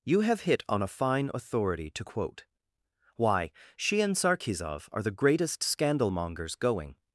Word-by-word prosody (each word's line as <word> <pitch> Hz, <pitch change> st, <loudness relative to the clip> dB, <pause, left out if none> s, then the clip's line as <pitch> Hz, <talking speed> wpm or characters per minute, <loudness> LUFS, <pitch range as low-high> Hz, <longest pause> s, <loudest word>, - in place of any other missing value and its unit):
'You 180 Hz, -, +4 dB
have 220 Hz, -5 st, +1 dB
hit -, -, +4 dB
on 105 Hz, -, +1 dB
a 95 Hz, -, 0 dB
fine 135 Hz, +7 st, 0 dB
authority 100 Hz, -10 st, -2 dB
to -, -, -8 dB
quote! -, -, -7 dB, 0.7 s
Why, -, -, +2 dB, 0.3 s
she 210 Hz, +1 st, +3 dB
and 200 Hz, -2 st, +2 dB
Sarkizov 105 Hz, -, 0 dB
are 110 Hz, -, -3 dB
the 110 Hz, +3 st, -4 dB
greatest 155 Hz, +3 st, +4 dB
scandal 145 Hz, -9 st, +2 dB
mongers 85 Hz, -2 st, -5 dB
going. 95 Hz, -, -2 dB
120 Hz, 160 wpm, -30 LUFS, -, 0.7 s, You